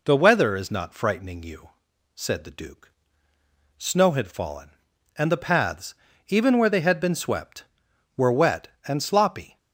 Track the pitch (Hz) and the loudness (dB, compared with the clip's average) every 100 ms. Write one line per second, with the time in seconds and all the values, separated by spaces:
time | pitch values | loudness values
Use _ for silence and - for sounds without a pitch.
0 | - 139 185 226 120 98 95 104 87 - | 2 6 6 6 2 0 -4 -6 -6 -4
1 | 110 95 92 87 85 78 - _ _ _ | -2 -2 -8 -12 -12 -14 -18 _ _ _
2 | _ - - 95 - - 73 - _ _ | _ -12 -6 -6 -6 -16 -16 -16 _ _
3 | _ _ _ _ _ _ _ _ - 180 | _ _ _ _ _ _ _ _ -4 2
4 | 185 139 104 - 82 73 - _ _ _ | 2 2 -6 -8 -8 -10 -16 _ _ _
5 | _ - 156 165 - 170 98 87 - - | _ -6 -2 -2 0 0 0 -6 -16 -18
6 | _ _ - 202 262 247 220 196 165 170 | _ _ -2 0 2 2 2 2 0 0
7 | 180 170 - 95 - - _ _ _ _ | -2 -2 -2 -4 -6 -20 _ _ _ _
8 | _ - 127 123 160 85 - _ - 143 | _ 0 2 4 2 0 -10 _ -6 -6
9 | - 202 202 156 - _ _ | 0 2 2 -2 -18 _ _